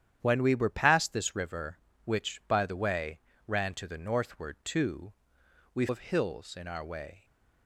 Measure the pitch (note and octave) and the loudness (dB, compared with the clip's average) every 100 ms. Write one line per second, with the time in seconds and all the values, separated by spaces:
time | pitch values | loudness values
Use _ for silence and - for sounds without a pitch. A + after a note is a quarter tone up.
0 | _ _ A#2+ B2 C3 B2+ A2+ - C#3 E3 | _ _ 2 4 4 4 2 4 6 6
1 | - A#2 - G2 F2+ E2+ D#2 - _ _ | 2 -2 -2 -4 -4 -6 -8 -12 _ _
2 | - G#2+ - - _ G#2+ G2 F2+ G#2+ F2 | -2 -2 -2 -12 _ 2 2 0 0 0
3 | D#2 D#2+ _ _ - G#2 G2 F#2+ F2+ E2 | -2 -8 _ _ -4 -2 -2 -6 -10 -8
4 | F2+ A#2+ A#2 - D#2 - - E3 B2+ C#2 | -2 -2 -2 -8 -12 -10 -4 0 0 -2
5 | F#2+ - _ _ _ _ _ B2+ B2+ A#2+ | -12 -18 _ _ _ _ _ -2 0 -2
6 | - F3 G#2 B1 - - F2 E2+ D#2 D#2+ | -2 0 0 -4 -12 -12 -8 -8 -6 -8
7 | D2+ F#2+ _ _ _ _ | -8 -14 _ _ _ _